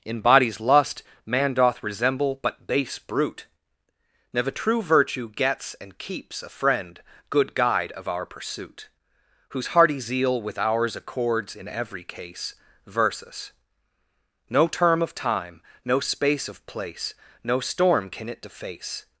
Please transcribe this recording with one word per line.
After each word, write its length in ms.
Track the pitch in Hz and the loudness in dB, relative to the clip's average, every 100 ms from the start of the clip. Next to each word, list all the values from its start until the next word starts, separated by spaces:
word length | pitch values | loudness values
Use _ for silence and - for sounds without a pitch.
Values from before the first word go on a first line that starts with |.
In 180 | - 117 | -6 2
body's 380 | 110 135 123 104 | 8 8 8 0
lust 440 | 113 143 139 - - - | 6 6 6 -10 -16 -20
man 280 | - 123 139 | -4 -2 0
doth 300 | 131 123 120 | 4 2 2
resemble 560 | 104 101 123 131 139 135 | -8 0 0 0 -2 -2
but 240 | 110 - | -4 -6
base 320 | 92 131 131 - | -2 -2 -2 -10
brute; 500 | - 120 143 - - _ _ _ _ _ _ _ _ | -4 0 0 -4 -20 _ _ _ _ _ _ _ _
never 160 | 123 123 | -2 -2
True 320 | - 220 233 | -2 0 0
virtue 480 | 170 156 135 - 113 | 4 4 4 -2 -8
gets 460 | 104 135 135 - | -2 -2 -2 -8
and 220 | - 101 - | -14 -16 -14
keeps 440 | - 170 - - | -10 -10 -10 -14
a 80 | - | -14
friend, 520 | - 139 120 90 90 _ - _ | -2 0 0 -4 -16 _ -20 _
good 240 | 143 131 | 2 2
guide 380 | - 123 101 87 | 2 2 2 -2
of 160 | 87 92 | -6 -4
our 180 | 90 | -4
pursuit, 640 | 90 - - - 92 - - _ _ _ _ _ _ | -6 -10 -12 -10 -12 -14 -20 _ _ _ _ _ _
Whose 180 | 131 120 | -8 2
hearty 320 | 170 165 143 | 4 4 4
zeal 420 | 113 127 127 127 | -4 0 0 0
with 160 | 104 98 | -4 -2
ours 380 | 107 113 117 | 0 0 -2
accords 600 | 104 - 127 120 113 104 | -4 -8 -4 0 -2 -4
in 120 | 104 95 | -12 -8
every 360 | 92 120 92 | -6 -6 -8
case; 520 | 87 - 90 - - - _ _ - | -12 -14 -14 -10 -12 -12 _ _ -6
versus 640 | 104 107 - - - - _ _ _ _ _ _ _ _ _ _ | 0 0 0 -14 -16 -16 _ _ _ _ _ _ _ _ _ _
No 180 | 127 160 | 2 2
term 340 | - 175 165 | 4 2 2
of 120 | 165 | 0
time, 480 | - 127 104 87 82 _ - | -2 -2 -2 -4 -16 _ -12
no 140 | 123 131 | 0 0
space 480 | - - 143 147 - | 0 0 0 0 -4
of 180 | 98 | -12
place, 480 | - 110 95 - - - - _ | -10 -8 -8 -8 -10 -10 -20 _
no 160 | 117 131 | -2 -2
storm 500 | - - 185 135 95 | -2 2 4 4 0
can 180 | - 113 | -8 -10
it 140 | - | -10
deface. 640 | 107 - 101 87 - - _ _ | -14 -12 -12 -10 -12 -14 _ _